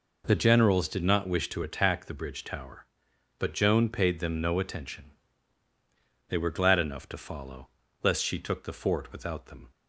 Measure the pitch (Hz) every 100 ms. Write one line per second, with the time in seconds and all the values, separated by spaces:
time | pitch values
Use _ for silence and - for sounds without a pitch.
0 | _ _ - 101 113 120 113 92 85 95
1 | 90 101 92 90 - - 78 - 98 87
2 | - 73 78 65 - 76 65 - _ _
3 | _ _ _ _ 90 - 104 110 113 -
4 | 92 85 85 82 85 87 92 82 71 -
5 | 71 _ _ _ _ _ _ _ _ _
6 | _ _ _ 87 85 78 92 92 80 69
7 | - - - 76 67 65 - _ _ _
8 | 98 87 - 87 - 95 - - 98 82
9 | - - 87 78 - 71 64 _